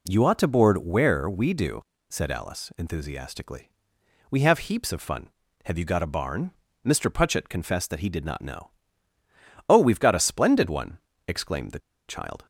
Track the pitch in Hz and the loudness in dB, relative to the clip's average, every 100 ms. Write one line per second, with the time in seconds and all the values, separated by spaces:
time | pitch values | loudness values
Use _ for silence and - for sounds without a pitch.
0 | - 98 139 220 170 123 107 92 80 98 | 2 2 4 2 2 6 6 6 2 2
1 | 147 73 78 92 135 175 78 53 - _ | 4 2 -2 -2 -2 0 -2 -4 -14 _
2 | _ - 76 62 50 - - - 85 82 | _ -6 -4 -6 -8 -14 -14 -10 -8 -6
3 | 73 67 65 - - 64 _ _ _ _ | -8 -10 -12 -14 -14 -14 _ _ _ _
4 | _ _ _ 135 147 170 - 233 - 82 | _ _ _ 2 4 4 0 -4 -4 -8
5 | - 64 - _ _ _ - 85 85 87 | -6 -8 -8 _ _ _ -6 -4 0 -2
6 | 82 78 65 80 180 _ _ _ 120 151 | 0 -4 -4 -4 -6 _ _ _ 0 2
7 | - - 165 - - 92 - 90 - 82 | 0 0 0 0 -4 -10 -4 -4 -4 -4
8 | 98 82 73 65 69 60 - _ _ _ | -4 -4 -6 -8 -10 -12 -16 _ _ _
9 | _ _ _ _ - - - 220 135 104 | _ _ _ _ -20 -10 6 6 6 6
10 | 127 92 - - 175 277 80 73 50 85 | 4 4 0 2 2 4 2 -2 -6 -12
11 | _ _ - - - 73 53 - _ _ | _ _ -8 -8 -6 -6 -6 -14 _ _
12 | - - 50 - | -16 -12 -12 -12